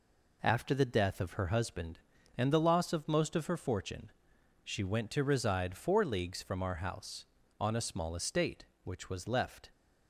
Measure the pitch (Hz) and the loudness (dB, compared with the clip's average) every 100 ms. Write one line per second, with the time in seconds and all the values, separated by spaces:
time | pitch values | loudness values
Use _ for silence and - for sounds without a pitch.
0 | _ _ _ _ 113 117 - 135 131 117 | _ _ _ _ 2 2 0 2 4 4
1 | 98 - 92 - 92 113 113 - 82 - | 4 2 -4 -2 0 0 0 -4 -8 -10
2 | _ _ - - 131 156 165 170 170 165 | _ _ -14 0 2 4 6 4 2 -4
3 | 156 156 156 175 151 170 - 104 - - | 2 2 2 -2 -2 -4 0 -2 -2 -10
4 | - _ _ _ _ _ - - 95 110 | -12 _ _ _ _ _ -8 -4 0 -2
5 | 107 147 139 139 110 92 92 95 - 208 | -2 -2 2 2 2 0 0 -2 0 2
6 | 185 98 87 95 - 92 92 82 90 - | 2 0 -2 -6 -6 -4 -2 -2 -4 -6
7 | - - - _ _ _ 104 113 - 95 | -12 -14 -16 _ _ _ -2 -2 -4 -4
8 | 80 85 - 175 147 - - _ - 92 | -4 -4 -2 0 0 -4 -20 _ -10 -8
9 | - 92 107 123 95 - - _ _ _ | -6 -6 0 0 0 -6 -20 _ _ _